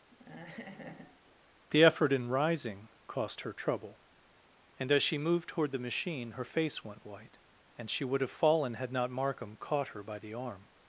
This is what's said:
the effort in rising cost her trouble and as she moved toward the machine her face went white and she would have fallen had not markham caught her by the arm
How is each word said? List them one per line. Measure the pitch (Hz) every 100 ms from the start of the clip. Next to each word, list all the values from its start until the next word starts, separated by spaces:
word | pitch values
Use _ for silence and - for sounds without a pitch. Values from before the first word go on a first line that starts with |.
| - - - 165 165 190 196 196 - - - - - - - _ _
the | 151
effort | 160 - 147
in | 135 120
rising | 131 156 165 131 98 110 - -
cost | - 107 -
her | 117
trouble | - - 113 104 - - - - - - - - -
and | 131
as | 143
she | - 147
moved | 156 175 -
toward | - 147
the | 127
machine | 123 - 180 151 120
her | 107
face | 120 - 160 -
went | 110 101 104
white | 101 110 - - - - -
and | 113
she | -
would | 131 135
have | 131
fallen | - 156 160 131
had | 110 123
not | 127 123
markham | 127 139 131 104 107
caught | - 147 135
her | 107
by | 104 107
the | 107
arm | 113 127 95 98 -